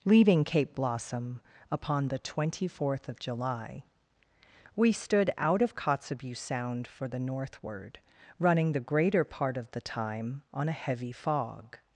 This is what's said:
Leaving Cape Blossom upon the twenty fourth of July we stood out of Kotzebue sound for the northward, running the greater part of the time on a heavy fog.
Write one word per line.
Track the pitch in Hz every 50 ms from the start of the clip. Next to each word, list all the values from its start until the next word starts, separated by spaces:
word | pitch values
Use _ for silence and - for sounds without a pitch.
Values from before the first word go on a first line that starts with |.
| _
Leaving | 190 214 226 220 208 185 156 147
Cape | - - 156 135 - -
Blossom | - 135 127 117 117 - - - 120 120 123 123 120 _ _ - - - _
upon | 151 139 - - 147 143 139
the | 131 135
twenty | - _ - - - 151 160 - -
fourth | 190 175 - - 147 139 139 135 -
of | - - -
July | - 131 120 117 127 131 123 113 113 117 127 143 - _ _ _ _ _ _ _ _ _ _ _ _ _ _ - _ - _
we | 208 226 233
stood | 208 - - - 214 202 202 180 -
out | - 147 151 180 202
of | 240 233 -
Kotzebue | - - 156 143 - - - 143 123 139 127 120
sound | - - - 135 123 123 123 123 120 120
for | - - - 135
the | 127 120 127
northward, | 127 127 131 135 135 139 - - - 107 107 95 95 104 - - _ _ _ _ - - - _
running | 170 180 170 165 160 160
the | 143 139
greater | 120 - 147 151 160 190 214 185 151
part | - - - 143 131 123
of | 127 117 - -
the | 120
time | _ - - 120 110 107 107 110 113 117 131 143 _ _
on | - 139 143
a | 160 156 - -
heavy | - 127 117 123 120
fog. | 120 - - 160 151 143 120 113 107 107 110 117 - - _ _ _